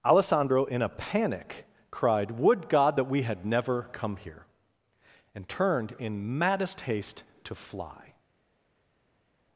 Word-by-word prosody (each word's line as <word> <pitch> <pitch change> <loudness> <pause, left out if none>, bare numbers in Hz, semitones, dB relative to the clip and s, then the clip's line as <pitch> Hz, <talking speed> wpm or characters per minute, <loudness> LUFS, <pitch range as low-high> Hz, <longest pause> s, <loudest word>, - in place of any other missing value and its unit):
Alessandro, 140 -9 +5
in 125 -2 -3
a 115 - +1
panic, - - -4 0.2
cried: 105 -1 +1
"Would 160 - +3
God 145 -1 +5
that 135 - +3
we 135 0 0
had 105 -6 -5
never 120 +2 -1
come 105 -3 -6
here!" 85 -5 -17 0.9
and 95 -2 -12
turned 170 - -1
in 110 +2 -5
maddest 190 +2 0
haste 110 -5 -5 0.2
to - - -10
fly. - - -14
125 Hz, 125 wpm, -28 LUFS, 110-145 Hz, 0.9 s, Alessandro